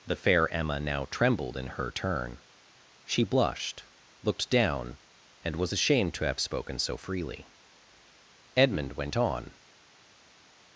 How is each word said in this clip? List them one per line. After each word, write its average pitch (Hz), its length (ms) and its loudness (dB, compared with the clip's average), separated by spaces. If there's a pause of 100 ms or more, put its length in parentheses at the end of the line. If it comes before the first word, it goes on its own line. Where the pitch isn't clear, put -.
The - 100 0
fair 85 360 4
Emma 78 280 0
now 71 320 -2
trembled 80 440 0
in 64 220 -6
her 64 140 -4
turn; 62 480 -4 (640)
she - 180 0
blushed, - 640 0 (380)
looked - 260 0
down, 71 480 2 (460)
and 80 120 -2
was 87 160 0
ashamed 104 440 2
to 82 100 -2
have 67 140 0
spoken 65 400 -4
so 65 180 -2
freely. 90 560 -6 (1040)
Edmund 90 360 4
went 71 220 -4
on. 71 380 0 (1200)